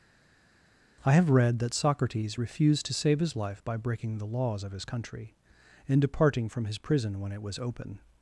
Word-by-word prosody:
I 135 - +6
have 170 0 +7
read 120 -3 +5
that 120 +1 -3
Socrates 120 -6 0
refused 150 +5 +2
to 130 - -3
save 150 +1 +3
his 165 -7 -1
life 100 -1 -6
by 115 -2 -4
breaking 115 -1 -5
the 105 - -7
laws 115 -2 -3
of 100 - -9
his 95 -1 -9
country, 110 -3 -9 0.5
and 135 +1 +5
departing 135 -5 +2
from 115 +1 -5
his 105 0 -5
prison 110 -5 -1
when 100 0 -7
it 100 - -9
was 100 0 -7
open. 120 -5 -8
120 Hz, 190 wpm, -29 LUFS, 105-135 Hz, 0.5 s, have